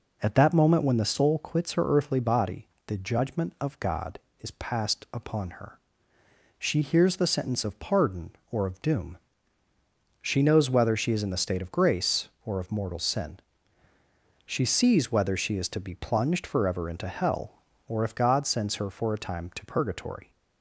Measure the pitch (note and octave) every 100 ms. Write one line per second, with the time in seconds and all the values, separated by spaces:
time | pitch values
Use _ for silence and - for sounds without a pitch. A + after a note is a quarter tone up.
0 | _ _ A2+ - D3+ E3 D#3 E3 C#3 A#2+
1 | G#2 - C#3+ D#3 - E3 - - D3+ D3
2 | C#3+ C3+ A2+ A#2 F#2+ F#2+ - _ - G#2+
3 | F#2+ A#2 C3+ - E3 _ C#3 - F#2+ E2
4 | E2 - _ _ G#2 - - A#2 G#2 -
5 | - A#2 - G#2+ F#2 - - - _ _
6 | _ _ _ _ _ _ - D3+ D3 E3
7 | F#3 - E3+ - - A#2+ G#2 - - G3
8 | C3 F#2 E2 _ _ A2+ F#2+ F2+ D#3 C#3
9 | E2 E2+ _ _ _ _ _ _ _ _
10 | _ _ - C#3 C#3+ D#3 C3+ B2+ A2+ A2
11 | - A2 G2+ F#2 - F#2 F#2 - F3+ F2+
12 | - - - _ - F#2+ F2+ G#2+ F#2+ E2+
13 | - A#2 D2 F2 _ _ _ _ _ _
14 | _ _ _ _ - - B2+ - B3 G#3
15 | B2 A2+ G2 F#2+ - G2+ F#2 G2+ F#2 F2
16 | - A2+ C3 F3 - C3+ F#2+ F2+ E2 E2+
17 | F2+ - F3+ F2+ - _ _ _ - A2+
18 | A2+ - A#2+ C3+ C#3+ A#2+ G2+ - G2+ -
19 | A2+ G#2+ - F2 F2 - - C3+ B2 -
20 | - - - _ _ _